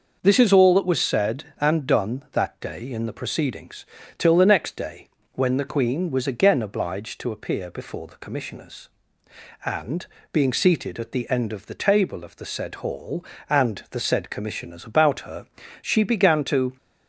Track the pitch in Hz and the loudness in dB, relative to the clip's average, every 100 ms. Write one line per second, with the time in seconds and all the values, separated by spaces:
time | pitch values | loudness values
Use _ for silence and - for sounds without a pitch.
0 | _ _ 190 202 226 190 185 180 175 160 | _ _ 2 6 6 8 8 6 2 -2
1 | - 120 104 127 - _ 147 160 135 123 | 0 0 -2 -4 -10 _ 0 2 2 0
2 | 98 131 - - 95 _ - 85 131 113 | 0 -6 -4 -2 -2 _ -10 -10 -8 -4
3 | 113 - 120 - 143 80 78 - - - | -6 -6 -6 -2 -4 -4 -16 -20 -20 -20
4 | - - 165 170 190 190 - - 78 - | -20 0 4 6 6 6 2 -8 -8 -10
5 | - _ _ - 127 131 135 147 120 143 | -20 _ _ -2 0 0 -2 0 0 0
6 | 180 131 131 120 196 156 104 110 87 95 | -2 -2 -4 2 4 4 -2 -4 -4 -6
7 | 110 - 123 107 - 123 90 104 - 87 | -10 -8 -8 -6 -6 -6 -6 -10 -10 -10
8 | 82 - - 131 - - - - - _ | -12 -14 -10 -10 -10 -14 -18 -20 -20 _
9 | _ _ _ - - - - 90 85 170 | _ _ _ -20 -20 -12 -8 -8 -6 -8
10 | - - _ 156 135 - 180 151 98 90 | -8 -20 _ 0 2 2 2 2 -4 -8
11 | 113 127 117 123 110 101 - - - 208 | -6 -6 -2 -2 -2 -6 -10 -2 2 2
12 | 165 95 85 - - - 90 - 101 69 | 0 -4 -12 -14 -12 -8 -8 -6 -8 -8
13 | 85 160 - - - 147 123 101 - 123 | -8 -8 -8 -20 0 2 2 -2 -10 -8
14 | - 117 90 - 107 - 87 85 113 156 | -2 -2 -2 -8 -8 -8 -12 -14 -2 2
15 | 156 - - 82 - - - - - - | 2 2 -8 -12 -14 -20 -20 -14 -2 0
16 | 208 220 180 156 139 139 127 - _ _ | 0 2 4 4 0 0 0 -6 _ _